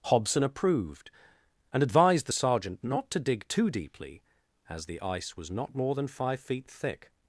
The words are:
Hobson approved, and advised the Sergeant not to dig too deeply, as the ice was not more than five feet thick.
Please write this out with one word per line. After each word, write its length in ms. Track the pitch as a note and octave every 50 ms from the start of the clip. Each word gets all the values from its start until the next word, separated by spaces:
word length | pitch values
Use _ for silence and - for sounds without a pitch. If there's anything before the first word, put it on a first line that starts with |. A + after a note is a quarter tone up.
| -
Hobson 400 | - C3+ A#2+ A2 - - D3+ C#3
approved, 680 | C3+ C3+ - - F#3+ F3 B2+ F2+ D2+ C#2+ - - - _ - - - _ _ _ _ _ _ _ _ -
and 100 | C3+ C#3+
advised 420 | B2+ G2 D3+ F3 F#3 F#3 D#3 -
the 80 | -
Sergeant 480 | - - - B2+ B2 A2 G2 G2 F2+ - -
not 260 | B2+ C3+ C4 C4+ _
to 80 | - F3
dig 280 | C3 C#3 B2+ G#2 -
too 220 | _ - G3+ A#3 G#3
deeply, 520 | B2 G#2 D2+ C#2+ - - - C#2 C#2+ F2+ _ _ _ _ _ _ _ _ _
as 180 | - E2 E2 D#2+
the 160 | D#2 E2 E2
ice 340 | G2 F#2+ F#2 F2+ - - -
was 160 | - D#2+ D#2
not 240 | F#2 A2 C#3 - B2+
more 200 | C3+ B2+ C3 C#3
than 120 | C#3 C#3+
five 320 | C3+ - - C3 B2+ C3 B2+
feet 280 | - - B2+ B2+ C3
thick. 440 | - - - - C3+ D#2+ - - _ _ _ _